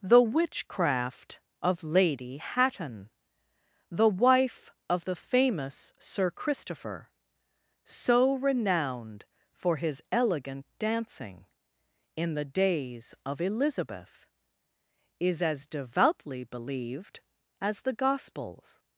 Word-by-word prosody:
The 240 +6 +10
witchcraft 180 - 0 0.2
of 180 -1 +1
Lady 155 -6 +2
Hatton, 155 - -1 0.8
the 220 +6 +6
wife 255 +5 +4 0.2
of 180 -1 0
the 185 - -3
famous 205 - 0
Sir 185 -3 0
Christopher, 290 - -5 0.7
so 250 +2 +4
renowned 170 - 0 0.3
for 175 -2 0
his 155 -2 -3
elegant 145 - 0
dancing 215 - -4 0.7
in 165 0 -2
the 150 0 -2
days 140 -8 -1
of 140 +4 -5
Elizabeth, 245 - -2 0.9
is 180 -1 0
as 150 -4 0
devoutly 130 -1 +1
believed 125 - -7 0.4
as 205 +1 -2
the 260 +1 -1
Gospels. 270 +3 -3
175 Hz, 95 wpm, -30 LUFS, 135-230 Hz, 0.9 s, The